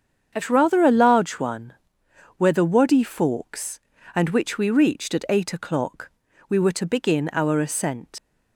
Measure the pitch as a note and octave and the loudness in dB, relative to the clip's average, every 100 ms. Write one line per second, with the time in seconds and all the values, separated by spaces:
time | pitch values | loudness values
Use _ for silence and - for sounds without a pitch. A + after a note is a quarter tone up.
0 | _ _ _ A3 - B3 D#4+ F#4 D#4+ A3+ | _ _ _ -10 0 2 4 4 4 6
1 | A#3+ A#3+ F#3+ - B2+ A2+ A#2 _ _ _ | 6 4 0 -6 -6 -6 -12 _ _ _
2 | _ _ - _ F#3 F#3 E3+ G#3+ C4+ C4+ | _ _ -20 _ 0 2 2 4 4 2
3 | A#3 - D#3 A#2 - - - - _ _ | 0 -2 -2 -2 -10 -12 -12 -14 _ _
4 | - F3+ E3 G#3+ - - G#3 A#3+ C#4 - | -8 -2 0 -2 -4 -4 0 2 2 0
5 | - D#3+ - G3+ F3+ F3+ - D3+ B2 _ | -6 -6 -2 -2 -2 -10 -4 -4 -4 _
6 | - _ _ _ _ G3 F#3+ F3+ F3 B3 | -20 _ _ _ _ 0 0 0 -4 -2
7 | G#3 D3+ D3 E3 D3+ D3+ D3+ - E3 B2 | 0 0 0 -2 0 0 -2 -4 -6 -6
8 | - - _ _ _ | -14 -20 _ _ _